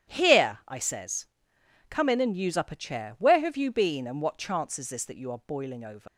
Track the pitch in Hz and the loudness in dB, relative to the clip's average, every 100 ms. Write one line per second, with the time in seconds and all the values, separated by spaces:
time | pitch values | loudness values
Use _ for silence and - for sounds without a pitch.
0 | _ - 349 240 117 107 - 131 - 110 | _ 2 8 8 6 -4 -12 -8 -6 -6
1 | 92 - - _ _ _ _ _ _ - | -8 -10 -12 _ _ _ _ _ _ 0
2 | 294 240 254 185 185 170 - 151 - 127 | 2 2 2 0 0 -2 -4 -10 -8 -8
3 | 107 107 240 302 330 277 277 240 185 143 | -8 2 6 6 4 -2 -2 2 0 0
4 | 123 143 151 - - 180 143 - 131 120 | -6 -4 -4 -4 -4 -4 -4 -8 -8 -8
5 | - 85 127 120 - 143 135 123 113 107 | -10 -10 -10 -10 -8 -8 -8 -10 -12 -16
6 | - | -18